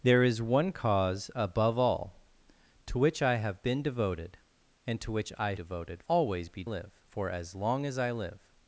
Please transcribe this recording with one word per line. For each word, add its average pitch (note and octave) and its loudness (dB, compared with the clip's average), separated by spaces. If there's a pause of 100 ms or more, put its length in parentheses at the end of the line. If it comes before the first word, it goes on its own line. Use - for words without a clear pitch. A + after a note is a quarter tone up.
There B2 8
is A#2 2
one A#2+ 2
cause G2 0
above A2+ 2
all A2+ 0 (720)
to - -4
which D3+ 2
I B2+ 4
have G#2+ -4
been B2+ 0
devoted G2 -2 (480)
and A2+ -2
to A2+ -6
which G#2+ -2
I G2+ -2
devoted F2 -8
always G#2 0
be F#2 -12
live G2+ -10
for F#2+ -6
as F2+ -6
long A#2+ -2
as C3 -4
I B2 -2
live. G2 -8 (180)